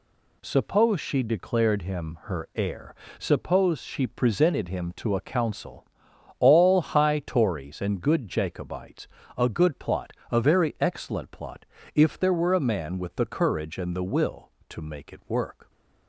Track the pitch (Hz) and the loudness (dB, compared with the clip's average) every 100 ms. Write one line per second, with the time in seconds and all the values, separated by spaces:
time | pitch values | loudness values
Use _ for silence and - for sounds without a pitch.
0 | _ _ _ _ - 139 - 202 233 185 | _ _ _ _ -2 -2 0 2 2 0
1 | - 135 117 110 - 117 113 104 90 90 | -2 -2 0 -4 -2 0 2 2 -2 -4
2 | 80 82 - 90 - - 95 65 - - | -6 -8 -6 -6 -4 -4 -4 -6 -14 -20
3 | - - - 147 - 185 185 160 - - | -20 -14 0 0 2 2 2 0 -6 -4
4 | 127 - 123 101 160 151 90 92 87 - | -4 2 0 4 2 2 -2 -4 -4 -4
5 | 104 95 - 123 117 104 - - _ _ | -2 -2 -2 -2 -2 -4 -12 -16 _ _
6 | _ _ - - 127 160 180 185 - 151 | _ _ -20 4 6 8 6 4 2 2
7 | 151 151 - 127 107 78 69 - 101 98 | 2 0 0 2 2 0 -8 -4 -2 0
8 | 123 160 107 - 95 - 73 67 62 - | 0 0 0 -2 -2 -6 -10 -10 -12 -20
9 | - - - - 123 104 180 - - 87 | -20 -20 -16 -2 0 2 0 0 -2 -2
10 | - - - 120 120 185 160 - 160 - | -4 -20 -2 2 4 2 0 0 -2 -2
11 | - 95 69 - 67 - - - - - | -6 -6 -6 -12 -12 -12 -20 -20 -4 2
12 | 151 - 185 175 175 185 131 101 78 92 | 2 2 0 0 0 0 0 -2 -4 -6
13 | 87 - 117 - 165 85 78 - 90 90 | -6 -4 -4 0 0 0 -4 -6 -4 -2
14 | 92 143 120 65 - _ _ - 78 73 | -2 0 -2 -4 -20 _ _ -10 -8 -10
15 | - - _ 117 98 - - _ _ _ | -12 -20 _ -4 -4 -10 -20 _ _ _